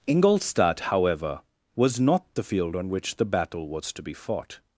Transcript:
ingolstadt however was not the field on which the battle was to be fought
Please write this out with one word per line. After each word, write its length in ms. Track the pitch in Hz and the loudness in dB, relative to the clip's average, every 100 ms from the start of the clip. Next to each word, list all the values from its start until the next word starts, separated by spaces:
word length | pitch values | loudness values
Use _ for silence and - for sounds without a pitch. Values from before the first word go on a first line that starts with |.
| - | 2
ingolstadt 720 | 160 202 208 - - 87 82 | 4 4 4 0 2 2 2
however 600 | - 98 90 80 78 71 _ _ _ | 0 2 2 0 -4 -8 _ _ _
was 240 | - 131 123 | 0 0 4
not 260 | 131 180 _ | 2 2 _
the 100 | - | -10
field 340 | 104 98 85 | -2 -2 -2
on 140 | 90 92 | -4 -4
which 280 | 95 - - | -4 -6 -4
the 80 | |
battle 440 | 107 98 82 85 78 | 0 0 -2 -6 -8
was 240 | 78 - | -8 -8
to 100 | - | -12
be 100 | 78 | -12
fought 460 | - - 101 - - _ | -12 -6 -6 -6 -20 _